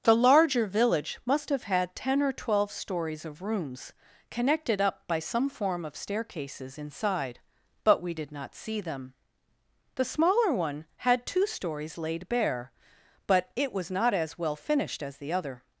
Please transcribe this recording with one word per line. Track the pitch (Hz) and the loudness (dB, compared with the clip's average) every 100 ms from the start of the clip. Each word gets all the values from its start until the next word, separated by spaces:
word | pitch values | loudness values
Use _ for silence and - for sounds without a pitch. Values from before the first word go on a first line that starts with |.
The | - | 6
larger | 226 247 294 320 247 | 6 8 6 6 2
village | 208 196 240 160 - - | 0 2 2 2 -2 -8
must | - 294 - | -2 -2 0
have | 277 | -4
had | - 185 180 | 0 0 0
ten | - 262 277 | -4 0 2
or | 277 | 0
twelve | 262 - 208 202 | -2 0 0 0
stories | - - 180 160 156 | -4 -4 -2 -2 -4
of | 160 151 | -8 -8
rooms | 196 220 147 127 - _ _ - _ | -4 -2 -2 -8 -14 _ _ -20 _
connected | - 247 311 269 196 | -2 2 2 0 2
up | 202 - - | 0 0 -4
by | 165 | -4
some | - 233 277 | -2 0 -2
form | - 196 175 | -2 -2 -2
of | 160 | -6
staircases | - - 202 220 170 139 - 131 135 | -10 -6 -4 -4 -8 -8 -8 -10 -8
inside, | 147 - 214 180 135 120 _ _ _ _ | -12 -4 -2 0 -4 -8 _ _ _ _
but | - 202 | 4 4
we | 175 | 2
did | 160 143 | -6 -6
not | 147 131 | -8 -10
see | - - 220 | -10 -6 -4
them. | 170 135 131 _ _ _ _ _ _ _ _ | -4 -6 -8 _ _ _ _ _ _ _ _
The | - | -4
smaller | 254 - 330 427 440 | -2 2 4 4 4
one | 226 160 147 160 _ | 2 0 -4 -10 _
had | 254 247 - | 2 2 2
two | 359 | 0
stories | 403 - 175 151 156 - | 0 -2 -4 -4 -6 -4
laid | 160 165 175 | -4 -4 -2
bare, | 240 180 123 123 _ _ _ _ _ - | 0 0 -2 -6 _ _ _ _ _ 2
but | 185 180 | 2 2
it | - 277 | -4 -2
was | 196 175 | -2 -4
not | 185 233 | 0 2
as | 196 156 - | 2 -2 -2
well | 165 | -4
finished | 151 - 294 160 - | -2 0 0 0 -6
as | 143 143 | -8 -8
the | 143 | -4
other. | 180 147 123 _ _ | -4 -4 -12 _ _